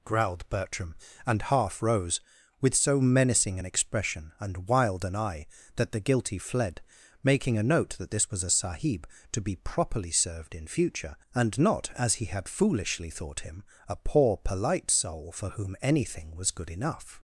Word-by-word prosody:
growled 110 Hz, -6 st, -1 dB
Bertram, 95 Hz, -4 st, -5 dB, 0.3 s
and 110 Hz, -4 st, +1 dB
half 125 Hz, -9 st, +1 dB
rose, 105 Hz, -7 st, +2 dB, 0.4 s
with 130 Hz, -1 st, +3 dB
so 140 Hz, -2 st, +5 dB
menacing 125 Hz, -7 st, +5 dB
an 90 Hz, -, -7 dB
expression 80 Hz, -3 st, -1 dB
and 95 Hz, -3 st, -8 dB
wild 120 Hz, -7 st, +3 dB
an 95 Hz, +1 st, -5 dB
eye 95 Hz, -8 st, -4 dB, 0.3 s
that -, -, -1 dB
the 115 Hz, -, -3 dB
guilty 115 Hz, -3 st, +1 dB
fled, 115 Hz, -2 st, -3 dB, 0.4 s
making 135 Hz, -4 st, +3 dB
a 105 Hz, -, 0 dB
note 160 Hz, +6 st, +2 dB
that -, -, -11 dB
this 105 Hz, 0 st, +3 dB
was 95 Hz, -3 st, -2 dB
a 90 Hz, -, -7 dB
Sahib -, -, +1 dB, 0.2 s
to -, -, -1 dB
be 100 Hz, -3 st, -5 dB
properly 115 Hz, -, -3 dB
served 80 Hz, -1 st, +2 dB
in 80 Hz, -3 st, -13 dB
future, 170 Hz, -, -2 dB, 0.2 s
and 120 Hz, -5 st, +1 dB
not, -, -, +3 dB
as 120 Hz, -4 st, +3 dB
he 115 Hz, -, -5 dB
had 95 Hz, -2 st, -7 dB
foolishly 165 Hz, -, 0 dB
thought 80 Hz, -3 st, -9 dB
him, 95 Hz, +6 st, -14 dB, 0.2 s
a -, -, -5 dB
poor -, -, +3 dB
polite -, -, -2 dB
soul -, -, +2 dB
for 95 Hz, -, -7 dB
whom 95 Hz, -2 st, -8 dB
anything 115 Hz, -, -1 dB
was 95 Hz, +1 st, +1 dB
good 85 Hz, -1 st, -11 dB
enough. 80 Hz, -, -7 dB
105 Hz, 175 wpm, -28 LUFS, 90-125 Hz, 0.4 s, so